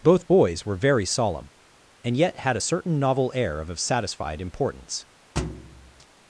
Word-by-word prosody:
Both 175 +3 +6
boys 95 - +5
were 100 -2 -3
very 125 0 +3
solemn, - - -1 0.5
and 120 0 0
yet 170 +7 +2
had 130 -2 0
a - - -2
certain 165 -2 0
novel 130 -1 +2
air 110 -12 -1
of 80 - -9
of 85 -3 -8
satisfied 75 +3 -2
importance. 85 -7 -5
125 Hz, 155 wpm, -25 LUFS, 90-150 Hz, 0.5 s, Both